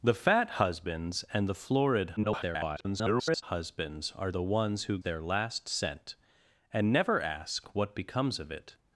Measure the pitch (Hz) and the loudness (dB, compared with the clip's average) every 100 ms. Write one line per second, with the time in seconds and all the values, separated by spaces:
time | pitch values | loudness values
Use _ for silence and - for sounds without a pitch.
0 | 117 117 - 220 240 - 98 82 90 82 | 4 4 4 4 2 2 2 2 -4 -2
1 | 82 87 - 107 98 95 - 131 139 113 | -2 -4 -2 0 0 -2 0 2 4 2
2 | 85 87 104 104 90 82 80 76 98 98 | 0 0 0 2 0 -2 -2 -2 -4 0
3 | 113 117 - 165 - 87 82 - 78 76 | 2 2 2 -2 -2 -4 -4 -6 -6 -6
4 | - - 95 90 90 110 107 104 - 98 | -8 -4 -2 0 2 2 2 -2 -2 -2
5 | 87 80 82 98 113 - - - 90 71 | -2 -4 -2 -2 -2 -6 -6 -2 -2 -4
6 | - - _ _ _ _ _ 110 104 135 | -14 -18 _ _ _ _ _ 0 4 4
7 | 190 208 78 76 - - - 101 104 - | 4 2 0 -4 -6 -8 -4 -2 -2 -4
8 | - 127 135 101 76 76 - - _ | -4 -2 -2 -2 -8 -10 -12 -20 _